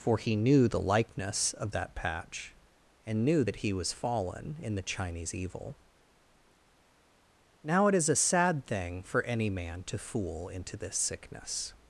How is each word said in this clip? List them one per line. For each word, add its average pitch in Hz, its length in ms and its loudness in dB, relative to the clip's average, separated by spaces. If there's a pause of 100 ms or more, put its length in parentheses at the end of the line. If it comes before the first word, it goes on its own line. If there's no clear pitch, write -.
For 113 160 4
he 113 180 0
knew 123 320 8
the 101 120 2
likeness 98 720 2
of 107 200 -6
that 90 220 -4
patch, - 600 -8 (480)
and 110 180 -2
knew 147 220 4
that 104 140 -2
he 104 160 -2
was 92 180 -2
fallen 120 680 -4
in 110 160 -4
the 95 60 -2
Chinese 85 520 -6
Evil. 92 440 -8 (1900)
Now, 185 240 4
it 196 60 6
is 156 160 4
a 147 40 6
sad 175 520 4
thing 92 380 -4
for - 180 0
any 113 260 0
man 87 360 -4
to - 140 -6
fool 90 520 -4
into 92 260 -8
this 95 220 -6
sickness. - 720 -6 (180)